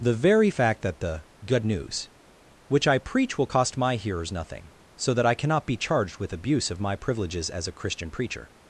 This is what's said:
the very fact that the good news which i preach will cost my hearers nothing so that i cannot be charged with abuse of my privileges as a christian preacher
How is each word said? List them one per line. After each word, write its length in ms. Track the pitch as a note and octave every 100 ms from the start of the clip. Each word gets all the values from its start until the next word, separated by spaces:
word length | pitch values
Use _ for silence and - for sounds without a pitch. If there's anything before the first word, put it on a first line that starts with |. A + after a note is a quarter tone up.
the 200 | A#2+ A2+
very 280 | D#3+ A3 G#3+
fact 340 | - A#2 A2
that 200 | G2 -
the 220 | F2 D#2 - -
good 220 | G#2 B2
news 440 | A2 F#2+ C2 - - - - _ - - -
which 180 | C#3 D3+
i 120 | C3
preach 380 | - C4 C4 -
will 120 | C3
cost 320 | C3 B2+ C3
my 180 | B2+ A#2+
hearers 340 | G#2 F2+ E2
nothing 420 | F#2 D#2 A#1+ E2 - -
so 200 | - -
that 100 | A#2+
i 100 | A#2
cannot 320 | A#2+ D3 D#3 -
be 120 | A#2+
charged 400 | - D3+ F#2+ -
with 160 | G2
abuse 360 | F2 G2 C#3+ -
of 120 | F2
my 140 | G2+ G2
privileges 520 | - A2+ F2+ F2 E2
as 180 | F2+ E2+
a 120 | -
christian 320 | G2 - F#2
preacher 420 | - B2 - - -